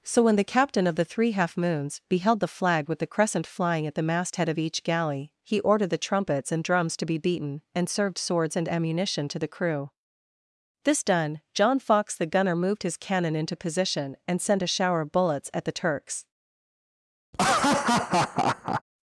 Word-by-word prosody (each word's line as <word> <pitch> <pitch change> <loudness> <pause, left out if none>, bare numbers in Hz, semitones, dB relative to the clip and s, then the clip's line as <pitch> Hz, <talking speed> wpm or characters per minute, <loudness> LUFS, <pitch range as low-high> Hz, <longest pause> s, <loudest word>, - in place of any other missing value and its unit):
So 240 - +4
when 225 -2 +6
the 200 - +4
captain 240 -3 +2
of 170 - 0
the 170 - +1
'Three 225 +7 0
Half 175 -6 0
Moons' 155 -5 -2
beheld 205 +5 +3
the 180 - 0
flag 165 -3 0
with 160 - -2
the 165 - -4
crescent 205 -3 +1
flying 170 -3 -1
at 150 - -6
the 165 - -2
masthead 170 +1 -1
of 160 - -2
each 160 0 -2
galley, 150 -4 -2
he 215 -2 -1
ordered 205 -2 +3
the 165 - +1
trumpets 175 -10 -1
and 165 0 -1
drums 175 -1 +1
to - - -3
be 165 -2 -2
beaten, 150 -4 -3
and 175 0 0
served 200 -4 -1
swords 165 -3 0
and 175 -2 -1
ammunition 165 -1 -1
to 165 - -6
the 155 -2 -4
crew. 150 -7 -3 0.9
This 290 +1 +3
done, 160 -6 0
John 250 +7 +4
Fox 210 -3 +2
the 175 - -2
gunner 190 +1 +2
moved 185 +5 -1
his 175 -3 -2
cannon 180 -5 -1
into 160 +2 -3
position 165 -6 -2
and 180 0 -1
sent 200 -3 +2
a - - -2
shower 180 -2 +2
of 150 -1 -7
bullets 170 -6 0
at - - -4
the - - -3
Turks. - - -3
175 Hz, 185 wpm, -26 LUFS, 160-195 Hz, 0.9 s, when